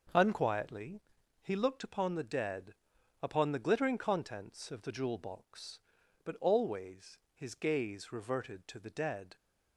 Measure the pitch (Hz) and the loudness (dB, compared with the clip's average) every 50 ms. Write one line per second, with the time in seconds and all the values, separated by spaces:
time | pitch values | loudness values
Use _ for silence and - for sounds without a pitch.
0 | _ - - 170 190 214 202 - 143 113 104 104 107 - 110 104 107 135 196 214 | _ 6 6 8 8 8 4 2 2 2 2 0 -2 -4 -8 -10 -10 -10 -12 -14
1 | _ _ _ _ _ _ _ _ _ - 196 196 220 269 262 - - - - - | _ _ _ _ _ _ _ _ _ -2 0 2 2 0 0 -2 -12 -8 -2 0
2 | 190 180 175 165 139 104 - 135 110 101 95 95 92 95 - _ _ _ _ _ | 0 0 0 -2 -4 0 0 0 0 0 -2 -4 -8 -12 -20 _ _ _ _ _
3 | _ _ _ _ - 135 - 156 151 147 143 131 110 151 214 226 269 262 254 208 | _ _ _ _ -8 0 2 2 4 4 2 -2 2 2 2 4 4 0 0 0
4 | - - 196 170 135 - 120 101 98 117 - - - - 147 113 - 139 117 120 | 2 2 2 2 0 -6 -8 -10 -10 -12 -14 -14 -12 -12 -12 -8 -8 -8 -4 -2
5 | 135 123 117 98 - 101 95 92 _ _ - - - - - - _ _ _ _ | 0 0 -2 -2 -6 -10 -10 -12 _ _ -20 -16 -16 -16 -16 -18 _ _ _ _
6 | _ _ _ _ _ 165 165 - - - 208 240 240 160 107 95 95 92 95 95 | _ _ _ _ _ -10 -8 2 4 4 6 6 4 0 -2 -4 -6 -10 -14 -16
7 | - - - _ _ _ _ _ 147 120 - _ - 160 156 143 120 104 101 98 | -18 -20 -20 _ _ _ _ _ -10 -10 -8 _ 0 2 2 2 2 -2 -4 -10
8 | - - - 117 101 113 131 131 117 - 104 92 - - - 87 98 110 _ - | -10 -10 -10 -10 -2 -2 -2 -2 -2 -6 -14 -14 -14 -16 -16 -14 -14 -10 _ -4
9 | 151 156 120 98 98 95 - _ _ _ _ _ _ _ _ | -4 -2 -4 -6 -10 -14 -20 _ _ _ _ _ _ _ _